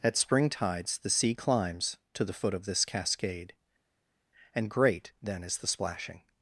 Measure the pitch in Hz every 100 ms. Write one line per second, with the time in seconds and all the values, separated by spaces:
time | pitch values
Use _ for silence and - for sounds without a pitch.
0 | 117 - - 131 147 - 98 87 90 -
1 | 101 - 117 117 - 123 90 85 - -
2 | _ - 101 - 107 92 98 92 - 101
3 | 92 - 101 90 87 _ _ _ _ _
4 | _ _ _ _ - 117 110 123 131 87
5 | - _ 104 95 87 - - - 92 85
6 | - 82 _ _